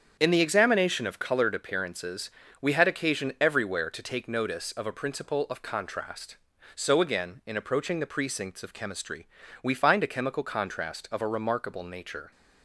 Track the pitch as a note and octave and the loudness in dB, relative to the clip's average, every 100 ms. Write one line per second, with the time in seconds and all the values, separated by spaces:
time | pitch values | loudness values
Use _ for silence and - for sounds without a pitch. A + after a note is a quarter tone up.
0 | _ _ D#3 E3+ D#3+ G3 A#3 G#3+ F3+ - | _ _ 4 6 6 6 6 6 4 0
1 | G#2+ - - B2+ A2+ G2 - F#2+ F#2 E2+ | -4 -4 -2 2 2 0 -4 -4 -4 -6
2 | F2+ F#2+ - - - - C#3 D3 F3+ F3+ | -8 -8 -10 -14 -20 -4 0 4 4 4
3 | D#3+ C#3+ C3+ - D#3 C#3+ G#2 F2+ E2 - | 0 0 -4 2 4 4 0 -2 -2 -6
4 | - B2 A#2+ A#2 G#2+ E2+ - - G#2+ - | -6 -8 -2 -2 -2 -4 -6 -6 -6 -4
5 | C#3+ C#3 - C#3+ C#3+ B2+ - A2 F#2 - | -6 -6 -4 -2 -2 -6 -4 -6 -4 -8
6 | - - - - _ _ - - - C#3+ | -8 -14 -16 -20 _ _ -20 -6 2 4
7 | F3 G#2 F2+ F#2 - G#2+ - C3 - E3+ | 4 0 -2 -8 -6 -6 0 -2 0 -4
8 | D3 - C#3 - F#2+ - - - G#2 F#2 | -2 -2 -4 -4 -6 -8 -16 -10 -8 -8
9 | - D#2 - - - - B2+ C3 C#3+ G3+ | -10 -12 -12 -20 -20 -6 -2 4 6 6
10 | D#3+ C3 C3 D3+ - A2+ G2 - E2 D2+ | 2 -2 -2 -2 -4 -2 -2 -4 -6 -8
11 | - G#2+ A2 A2 A2 A#2 - F#2 F2 F2+ | -8 -4 -2 0 0 -2 -2 -8 -10 -10
12 | F2 D2+ D2 _ _ _ | -10 -12 -12 _ _ _